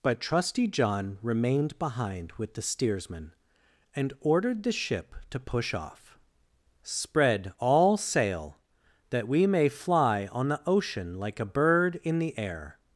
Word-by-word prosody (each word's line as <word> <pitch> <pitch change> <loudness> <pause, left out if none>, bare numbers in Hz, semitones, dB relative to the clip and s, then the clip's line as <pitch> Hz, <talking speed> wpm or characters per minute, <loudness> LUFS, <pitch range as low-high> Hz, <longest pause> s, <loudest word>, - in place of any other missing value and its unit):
But 120 -4 +1
Trusty 180 - +1
John 100 - -1
remained 125 +6 0
behind 105 - -5
with 110 +3 -8
the 115 - -7
steersman, 90 - -3 0.6
and 135 -1 -2
ordered 210 +9 +2
the 240 - +1
ship 225 0 -4
to 135 - -6
push 120 -2 -3
off. - - -11 0.6
"Spread 110 -10 +1
all 160 - +6
sail, 85 - -1 0.5
that 120 -3 -2
we 160 +9 +4
may 165 -7 +4
fly 140 - +1
on 130 +3 -2
the 150 - -1
ocean 100 - 0
like 105 +3 -7
a 105 -3 -5
bird 170 - +4
in 165 0 0
the 160 -6 -3
air." 85 -8 -8
125 Hz, 145 wpm, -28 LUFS, 100-165 Hz, 0.6 s, all